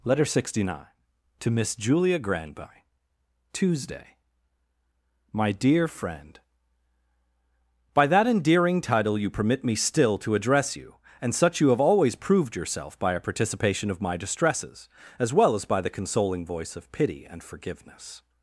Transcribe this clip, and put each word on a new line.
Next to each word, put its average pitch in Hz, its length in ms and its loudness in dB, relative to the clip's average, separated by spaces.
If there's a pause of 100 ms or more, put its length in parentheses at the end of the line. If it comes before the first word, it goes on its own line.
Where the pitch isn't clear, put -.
LETTER 135 220 2
sixty - 320 -2
nine. 85 300 -4 (520)
TO 117 120 -2
MISS 117 240 -2
JULIA 170 420 2
GRANBY. 82 720 -6 (640)
TUESDAY. 165 640 -4 (1120)
My 107 200 -2
dear 147 360 2
friend: 78 520 -10 (1500)
By 143 140 4
that 190 180 4
endearing 175 560 4
title 107 340 2
you 104 140 -2
permit 110 340 0
me 117 120 0
still 110 420 2
to 110 160 -2
address 127 420 0
you, 127 220 -16 (260)
and 123 140 -4
such 170 240 2
you 143 120 6
have 120 100 4
always 160 340 4
proved 175 400 2
yourself 78 420 -8
by 92 160 0
a 87 80 -4
participation 104 680 -2
of 90 100 -6
my 95 140 -4
distresses, 92 760 -4 (300)
as - 140 -2
well 190 220 4
as 101 100 -4
by 95 160 0
the 90 100 -4
consoling 92 560 -4
voice 82 300 -10
of 82 160 -16
pity 80 360 -4
and 85 140 -16
forgiveness. - 800 -14 (200)